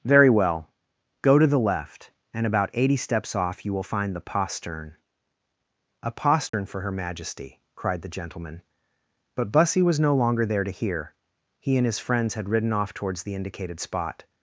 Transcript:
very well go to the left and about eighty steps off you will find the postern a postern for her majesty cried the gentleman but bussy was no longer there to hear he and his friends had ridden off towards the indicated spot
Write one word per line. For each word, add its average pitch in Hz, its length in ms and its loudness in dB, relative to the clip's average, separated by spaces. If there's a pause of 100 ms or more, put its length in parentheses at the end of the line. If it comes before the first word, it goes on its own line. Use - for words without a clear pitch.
very 139 280 8
well 87 360 2 (540)
go 139 160 6
to 151 80 8
the 143 140 2
left 92 500 -2 (240)
and 113 140 -2
about 104 260 0
eighty 131 220 2
steps - 400 -4
off 92 280 -2
you 104 80 -4
will 95 120 -2
find 101 340 -4
the 87 60 -6
postern 80 760 -6 (1080)
a 117 80 -4
postern 143 540 0
for 95 160 -8
her 98 100 -4
majesty 87 680 -8 (160)
cried 90 280 -4
the 87 120 -10
gentleman 85 480 -10 (720)
but 120 160 -4
bussy 165 320 2
was 170 160 2
no 147 160 4
longer 117 320 2
there 101 160 0
to 98 80 -2
hear 90 440 -4 (440)
he 135 180 0
and 127 80 4
his 117 140 0
friends 117 360 0
had 101 140 -6
ridden 110 240 0
off 104 220 -2
towards 95 300 -6
the 101 100 -6
indicated 95 460 -8
spot 85 420 -6 (200)